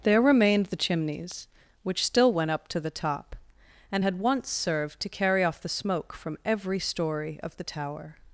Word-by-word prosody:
There 215 0 +6
remained 210 -7 +6
the - - -5
chimneys, 165 0 -2 0.4
which 185 -1 0
still 245 0 +6
went 160 -1 0
up 155 - -3
to 175 - -2
the 160 -1 -5
top, 150 -2 -5 0.6
and 195 -1 +1
had 190 -1 0
once 250 +3 +1
served 150 -4 -2
to 205 - -3
carry 190 -1 +2
off 165 -2 -1
the 175 - -7
smoke 180 -1 -3
from 160 -2 -9
every 195 -3 -1
story 155 -3 -3
of 165 - -8
the 180 - -9
tower. 150 0 -8
180 Hz, 185 wpm, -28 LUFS, 155-205 Hz, 0.6 s, There